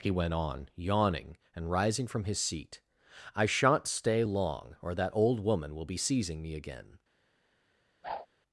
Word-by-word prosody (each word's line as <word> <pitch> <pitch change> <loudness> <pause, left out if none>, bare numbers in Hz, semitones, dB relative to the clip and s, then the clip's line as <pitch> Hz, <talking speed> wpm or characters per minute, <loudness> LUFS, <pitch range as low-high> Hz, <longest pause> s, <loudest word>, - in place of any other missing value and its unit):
he 100 - +1
went 85 -3 0
on, 80 -4 -4
yawning, 100 -3 +1 0.2
and 85 0 -7
rising 105 +7 +2
from 115 -1 -4
his 100 0 -2
seat; - - -3 0.6
'I - - +4
shan't - - +5
stay 115 0 +2
long, 100 - -2
or 85 - -5
that 95 +1 -1
old 110 +2 +4
woman 90 -9 0
will 80 +1 -9
be 95 - -6
seizing 90 - 0
me 80 0 -8
again. 70 -4 -12
95 Hz, 155 wpm, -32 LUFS, 80-105 Hz, 0.6 s, shan't